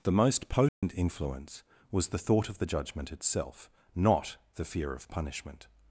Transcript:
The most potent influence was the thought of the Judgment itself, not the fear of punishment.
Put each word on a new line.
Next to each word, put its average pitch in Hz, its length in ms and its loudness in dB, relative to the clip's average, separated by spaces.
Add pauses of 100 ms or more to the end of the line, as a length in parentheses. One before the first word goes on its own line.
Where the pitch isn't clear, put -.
The 95 80 2
most 113 380 4
potent 123 460 2
influence 73 680 -4 (280)
was 95 160 0
the 104 100 -6
thought 110 320 2
of 101 80 -12
the - 80 -2
Judgment 76 460 -6
itself, - 580 -6 (240)
not 90 440 2 (180)
the 85 100 -4
fear 73 280 -4
of 64 160 -12
punishment. 71 580 -8 (240)